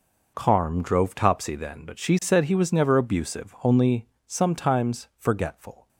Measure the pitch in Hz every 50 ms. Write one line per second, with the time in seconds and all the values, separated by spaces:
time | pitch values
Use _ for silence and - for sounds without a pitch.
0 | _ _ _ _ _ _ _ - - 123 110 95 85 80 82 87 87 - - 90
1 | 95 90 - - 110 98 87 - - - 76 73 78 71 71 73 78 80 - -
2 | - - 175 185 - - 214 175 151 143 190 185 180 170 180 160 151 135 131 135
3 | 127 117 101 85 80 - - - - - - - - 123 123 123 127 127 123 117
4 | - _ _ _ _ _ - - 185 180 170 - - 151 131 123 120 120 120 -
5 | - _ _ _ - - 110 95 95 80 - _ - 98 - - _ _ _